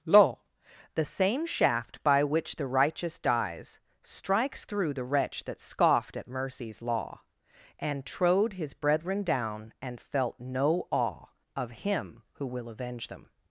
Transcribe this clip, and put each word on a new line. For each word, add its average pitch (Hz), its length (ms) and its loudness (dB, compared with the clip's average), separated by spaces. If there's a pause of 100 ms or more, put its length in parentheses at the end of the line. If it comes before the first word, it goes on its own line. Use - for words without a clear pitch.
Lo! 160 340 8 (560)
the 156 100 0
same 220 400 0
shaft 127 580 0
by 143 200 6
which 151 320 0
the 139 120 -4
righteous 147 520 0
dies, 113 600 -2 (240)
Strikes - 640 0
through 185 280 -2
the 123 100 -4
wretch 131 400 -2
that - 160 -8
scoffed 147 560 2
at 117 120 -6
mercy's 127 540 -6
law 117 400 -2 (560)
And 143 280 -4
trode 190 480 2
his 175 200 -4
brethren 165 500 0
down, 110 580 -2
and 123 180 -8
felt - 400 -2
no 131 520 0
awe 113 360 -2 (280)
Of 123 160 -4
Him 117 520 -4 (100)
who 135 140 -6
will 120 220 -6
avenge 123 380 -8
them. - 240 -14 (180)